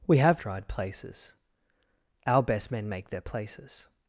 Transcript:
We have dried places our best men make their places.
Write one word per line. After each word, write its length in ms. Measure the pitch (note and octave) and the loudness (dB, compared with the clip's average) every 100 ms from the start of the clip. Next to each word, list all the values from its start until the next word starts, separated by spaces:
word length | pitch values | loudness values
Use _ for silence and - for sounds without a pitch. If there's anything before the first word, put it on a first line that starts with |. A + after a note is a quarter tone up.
| - | 6
We 100 | D3+ | 6
have 240 | D3+ E3+ | 6 4
dried 280 | A2 F#2+ - | -2 -8 -8
places 640 | - F#2+ - - - - _ _ _ _ _ _ _ _ _ - | -6 -6 -6 -10 -12 -16 _ _ _ _ _ _ _ _ _ 2
our 160 | B2+ | 4
best 300 | B2 G#2+ - | 4 0 -2
men 180 | A#2+ G#2 | -4 -4
make 220 | - G#2 | -6 -6
their 100 | F#2 | -10
places. 680 | - A#2 G#2+ - C3+ - - _ | -6 -8 -8 -12 -14 -16 -18 _